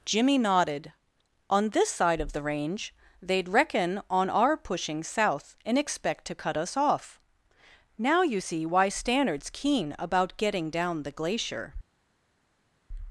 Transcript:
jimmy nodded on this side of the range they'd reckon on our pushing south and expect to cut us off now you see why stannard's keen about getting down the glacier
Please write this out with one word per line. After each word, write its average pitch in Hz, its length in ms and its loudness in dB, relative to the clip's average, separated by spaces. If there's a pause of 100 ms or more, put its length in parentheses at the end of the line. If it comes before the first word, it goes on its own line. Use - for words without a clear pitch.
jimmy 254 320 2
nodded 170 560 2 (560)
on 208 200 4
this 359 200 2
side 170 300 2
of 147 140 -4
the 151 80 -2
range 147 520 -4 (280)
they'd 185 260 0
reckon 202 640 2
on 185 200 2
our 262 260 4
pushing 160 480 -6
south 196 520 -2 (100)
and 233 120 0
expect - 480 -4
to 175 80 -8
cut 156 220 -4
us 160 200 -4
off 269 440 0 (800)
now 302 240 2
you 240 180 2
see 165 280 -4
why 185 240 4
stannard's 240 600 0
keen 233 480 -2
about 185 400 0
getting 196 320 -2
down 170 340 -2
the 139 80 -6
glacier 156 600 -4 (1400)